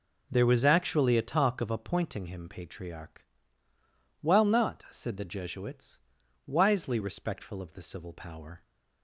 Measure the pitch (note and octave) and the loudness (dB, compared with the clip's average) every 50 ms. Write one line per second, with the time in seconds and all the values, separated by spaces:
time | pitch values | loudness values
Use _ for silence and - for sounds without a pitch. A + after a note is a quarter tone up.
0 | _ _ _ _ _ _ B2 B2 B2 A#2+ B2 A#2 A#2+ C#3+ D#3 F3 - - - D#3 | _ _ _ _ _ _ 2 4 6 6 6 6 6 6 6 4 2 2 2 4
1 | C3+ B2 A#2+ A2+ - - - D#3 C#3 B2+ A#2 - A#2 G#2 A2+ A2 _ - F3 F3 | 4 6 4 4 2 2 0 2 2 2 2 -2 -4 -2 -2 -6 _ -2 -2 -2
2 | F3 - - G#2 F#2 F2 F2+ F2 E2+ E2+ - - F2 E2+ - - F#2 F2 E2+ D#2+ | -2 -2 -4 -8 -6 -6 -8 -10 -10 -10 -10 -10 -10 -10 -10 -10 -10 -8 -8 -10
3 | D#2 - _ - _ _ _ _ _ _ _ _ _ _ _ _ _ _ _ _ | -12 -14 _ -20 _ _ _ _ _ _ _ _ _ _ _ _ _ _ _ _
4 | _ _ _ _ - D3+ F3+ G#3+ G#3+ G3+ G#3+ A#3+ A3+ C3 E2 - - - - - | _ _ _ _ 2 4 6 6 6 6 4 2 2 0 -4 -10 -18 -18 -16 -8
5 | - B2 G2+ F#2+ G2+ F2 - G2 F2+ F2 - F#2+ F#2+ A#2 - _ - - - _ | -6 -6 -4 -4 -6 -6 -4 -6 -6 -6 -6 -8 -8 -8 -10 _ -16 -18 -18 _
6 | _ _ _ _ _ _ _ _ _ - C3+ D#3+ F#3 G#3+ G#3 F#3 - - B2 A2+ | _ _ _ _ _ _ _ _ _ -2 2 2 4 4 2 0 0 -2 -2 0
7 | G2 G2 - - _ A2 G2 - - - G#2+ F#2+ F#2 E2+ _ - F2 - - F2+ | 0 -2 -6 -4 _ -6 -6 -6 -8 -10 -8 -8 -8 -10 _ -10 -8 -8 -8 -6
8 | E2 F2 E2 - - E2+ D#2+ D#2+ D#2 D#2 E2+ - _ _ _ _ _ _ _ _ | -10 -10 -12 -12 -12 -12 -10 -10 -10 -12 -14 -14 _ _ _ _ _ _ _ _